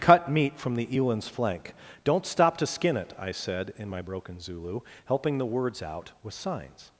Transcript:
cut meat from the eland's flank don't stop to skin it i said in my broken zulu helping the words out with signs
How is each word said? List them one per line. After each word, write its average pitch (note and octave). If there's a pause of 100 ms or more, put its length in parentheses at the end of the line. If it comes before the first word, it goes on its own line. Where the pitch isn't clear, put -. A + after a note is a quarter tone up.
cut E3+
meat C#3+
from B2
the A#2
eland's B2
flank G2+ (300)
don't E3+
stop E3
to D3+
skin E3
it F#2
i F#2+
said F#2+
in G#2
my F#2
broken F2+
zulu F2 (240)
helping C#3
the C3
words A#2+
out E2 (100)
with A2
signs F2+